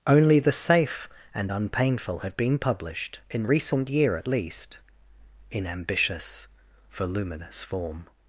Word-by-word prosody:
Only 150 +2 +8
the 145 +1 +3
safe 165 +1 +5 0.3
and 100 -1 -4
unpainful 115 +5 -1
have 95 -1 -9
been 125 +4 +1
published 115 - -4
in 110 -2 -3
recent 140 +1 +2
year 145 -1 +2
at - - -9
least 120 -11 -4 0.7
in 95 - -5
ambitious, 85 -1 -2 0.4
voluminous 90 -3 -6
form. 85 -3 -8
120 Hz, 125 wpm, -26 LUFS, 90-140 Hz, 0.7 s, Only